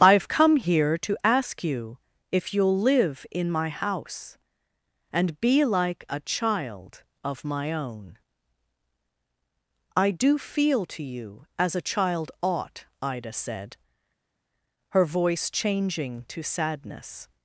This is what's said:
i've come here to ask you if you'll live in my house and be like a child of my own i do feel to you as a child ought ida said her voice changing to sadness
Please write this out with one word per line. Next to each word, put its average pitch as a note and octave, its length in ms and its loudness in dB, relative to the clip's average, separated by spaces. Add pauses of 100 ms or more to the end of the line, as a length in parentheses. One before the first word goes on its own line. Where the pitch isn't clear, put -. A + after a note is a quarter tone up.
i've F#3+ 280 8
come D#4 260 6
here D#3+ 400 2
to - 300 -4
ask B3+ 360 2
you A#2+ 360 -4 (340)
if F3+ 220 -2
you'll F#3+ 260 2
live G#3+ 500 2
in F3 220 -2
my D#3+ 160 0
house - 720 -6 (760)
and E3+ 300 0
be C4+ 240 4
like F3+ 420 -2
a D3 140 -6
child C3+ 840 -4 (180)
of C#3 220 -6
my D3 300 -2
own A2+ 440 -8 (1800)
i G3 140 4
do C#4 260 2
feel C#4+ 480 0
to - 180 -10
you A#2+ 420 -10 (120)
as F3+ 180 0
a E3+ 60 -2
child F3 500 -2 (100)
ought F3 440 -4 (160)
ida B2 320 -6
said G#2 420 -8 (1160)
her F#3 160 4
voice E3+ 420 0
changing E3+ 800 -2
to - 140 -10
sadness D3+ 840 -6 (160)